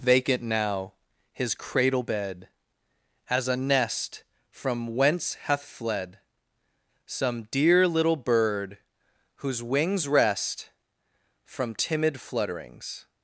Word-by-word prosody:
Vacant 125 0 +4
now 105 -4 -2 0.4
his - - -1
cradle 130 0 +1
bed, 100 -6 -4 0.8
As 130 0 +1
a 125 - +2
nest 130 -3 0 0.3
from 120 -3 -4
whence 145 +6 +3
hath 145 -2 -1
fled 110 -9 -6 0.9
Some 120 -4 -3
dear 170 +6 +6
little 165 -1 +3
bird, 110 -6 0 0.6
whose 130 -4 -4
wings 145 +7 +1
Rest 110 -9 +2 0.7
from 120 -4 -5
timid 155 -3 0
flutterings. 105 -8 -6
125 Hz, 100 wpm, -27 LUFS, 110-140 Hz, 0.9 s, dear